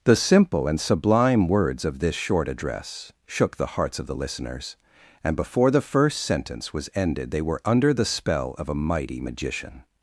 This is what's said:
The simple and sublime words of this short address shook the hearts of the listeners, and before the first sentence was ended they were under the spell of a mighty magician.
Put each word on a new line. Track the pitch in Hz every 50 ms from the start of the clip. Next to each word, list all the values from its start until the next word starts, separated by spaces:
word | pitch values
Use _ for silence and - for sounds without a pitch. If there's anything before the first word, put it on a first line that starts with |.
| _
The | 123 117
simple | - - - 185 196 196 - - 80 65
and | 73 78 78
sublime | - - 110 82 - 104 107 113 123 131 127 110 90
words | 82 95 104 92 69 65 65 -
of | 80 67 67
this | 80 82 76
short | - - - 101 85 73 65
address | 65 - - 71 55 50 - - - - - - _ _ _
shook | - - - 117 - -
the | - 67 - -
hearts | - 80 69 - -
of | 65
the | - 69
listeners, | 65 69 67 - - - 60 64 65 - - - _ _ _ _ _ - - _ _ -
and | 78 80
before | 76 - - - 123 123 135
the | 135 143
first | - - - 139 147 151 - - -
sentence | - 92 69 64 - 65 57 - - -
was | 78 69 - _
ended | 98 95 85 71 67 65 64 80
they | 78
were | 78 80 80 - -
under | 104 117 123 139 147 143
the | 127 110
spell | - - - - - 82 71 64 65 67 -
of | 82 -
a | 73 73
mighty | 76 80 85 78 67 - 64 62
magician. | 65 64 62 60 - 64 62 - - - 62 62 - _ _ _